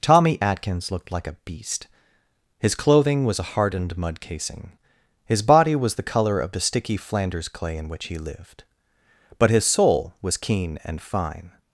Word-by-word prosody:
Tommy 160 -2 +6
Atkins 95 -1 -2
looked 95 -1 -8
like 90 -2 -6
a 80 - -11
beast. 85 -4 -7 0.7
His 105 -1 +1
clothing 145 -1 +4
was 105 -4 0
a 90 -2 -7
hardened 95 -4 -1
mud 85 -2 -6
casing; 85 -3 -9 0.5
his 110 -2 +1
body 155 +5 +7
was 120 -7 0
the - - -6
color 110 -3 0
of 85 - -5
the 95 - -6
sticky 110 +2 -1
Flanders 90 -5 -4
clay 80 -1 -8
in 80 0 -10
which 80 - -9
he 85 - -8
lived; 80 0 -14 0.7
but 115 -1 +6
his 115 -2 +4
soul - - +4
was - - -1
keen 90 -8 -3
and 80 0 -8
fine. - - -6
95 Hz, 175 wpm, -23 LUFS, 85-115 Hz, 0.7 s, body